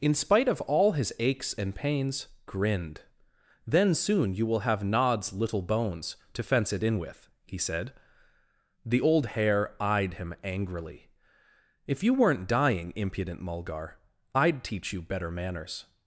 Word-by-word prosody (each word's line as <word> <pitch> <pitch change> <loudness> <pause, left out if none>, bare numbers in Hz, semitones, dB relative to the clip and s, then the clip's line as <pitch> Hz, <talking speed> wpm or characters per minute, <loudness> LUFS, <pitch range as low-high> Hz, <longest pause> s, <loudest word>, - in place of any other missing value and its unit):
In 150 +1 +3
spite 210 - +5
of - - +2
all 205 +2 +4
his 135 -9 -1
aches 130 +2 0
and 100 -3 -4
pains, 135 +4 -2 0.2
Grinned. 95 -6 -2 0.6
"Then 180 +3 +5
soon 160 - +2
you 115 +4 0
will 115 -1 +1
have 110 -2 0
Nod's 110 -1 +2
little 105 0 -2
bones 105 -4 -2 0.2
to - - -4
fence - - +2
it - - -2
in 110 -1 +2
with," - - -10 0.2
he - - -9
said. - - -2 0.9
The 120 +2 +3
old 155 -3 +4
hare 105 -1 +1
eyed 100 -3 +1
him 85 -1 -8
angrily. 95 -4 -6 0.8
"If 140 +7 -3
you 245 +3 +6
weren't 210 - +4
dying, 115 -10 +2
impudent 95 -4 -5
Mulgar, 85 -3 -8 0.4
I'd 140 -1 +4
teach 105 -4 -5
you 95 -3 -6
better 85 -1 -5
manners." 90 -2 -7
105 Hz, 155 wpm, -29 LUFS, 95-135 Hz, 0.9 s, you